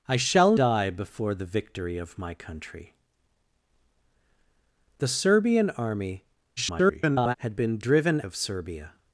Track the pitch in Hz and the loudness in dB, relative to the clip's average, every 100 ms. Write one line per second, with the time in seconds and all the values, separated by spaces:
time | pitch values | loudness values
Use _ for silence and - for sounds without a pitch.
0 | - 131 - 185 190 214 123 110 98 92 | 0 -2 2 6 6 6 4 2 0 -4
1 | 98 - 104 98 92 104 - - 87 87 | -10 -4 -4 -4 -2 -4 -4 -8 -6 -6
2 | 85 - 87 85 - 78 - - - _ | -8 -10 -10 -10 -12 -12 -12 -16 -20 _
3 | _ _ _ _ _ _ _ _ _ _ | _ _ _ _ _ _ _ _ _ _
4 | _ _ _ _ _ _ _ _ _ _ | _ _ _ _ _ _ _ _ _ _
5 | 131 - 190 214 226 233 202 131 113 104 | -4 0 4 4 4 2 2 -2 -4 -2
6 | 95 95 _ _ _ - - 190 185 - | -4 -8 _ _ _ -8 -4 2 2 2
7 | 160 135 120 123 117 104 113 110 113 156 | 0 2 0 -2 -6 -2 -2 -2 2 2
8 | 160 151 98 - - 95 85 80 76 _ | 4 -2 -4 -8 -6 -6 -8 -12 -14 _
9 | _ | _